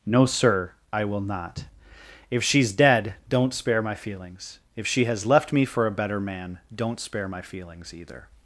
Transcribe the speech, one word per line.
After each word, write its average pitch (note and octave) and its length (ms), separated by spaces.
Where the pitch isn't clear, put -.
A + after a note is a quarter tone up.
"No, B2 200
sir, G2 460
I G#2+ 140
will G2+ 160
not. G2 440
If A#2+ 140
she's C3 280
dead, A2+ 440
don't B2+ 240
spare A2+ 280
my G#2+ 140
feelings. F#2 640
If A2 120
she B2+ 180
has A2 200
left C#3 280
me C#3 120
for A#2+ 200
a G#2+ 60
better G#2 280
man, F#2 400
don't A2+ 260
spare G2+ 280
my F2+ 140
feelings E2+ 520
either." E2 340